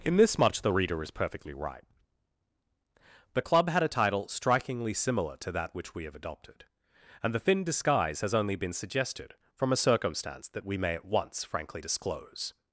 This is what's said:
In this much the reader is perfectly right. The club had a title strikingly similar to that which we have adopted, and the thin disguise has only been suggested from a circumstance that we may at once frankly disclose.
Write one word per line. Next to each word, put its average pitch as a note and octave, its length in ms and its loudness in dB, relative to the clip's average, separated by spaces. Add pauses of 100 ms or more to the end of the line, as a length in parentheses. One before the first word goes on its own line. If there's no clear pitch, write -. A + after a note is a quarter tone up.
In F3 140 2
this A3 200 6
much - 260 4
the G#2 100 4
reader F2 320 2
is D2+ 80 -10
perfectly E2 420 -6
right. C#2 300 -8 (1500)
The B2+ 80 2
club E3 320 2
had E3 120 2
a D#3+ 60 2
title G2+ 400 0
strikingly B2 640 0
similar F#2 460 -2
to - 140 -8
that E2+ 220 -6
which - 200 -10
we E2 100 -8
have D2+ 100 -12
adopted, - 500 -14 (580)
and A2+ 100 0
the A2+ 60 0
thin F#3+ 260 2
disguise G#2 560 0
has G#2 140 0
only G2+ 220 2
been F2 180 -4
suggested - 600 -6 (200)
from C3 180 0
a B2+ 40 4
circumstance F#2+ 720 0
that G2 180 -10
we G2 100 -2
may F2 180 0
at E2+ 120 -8
once F#2+ 380 0
frankly D#2 360 -8
disclose. - 760 -6 (180)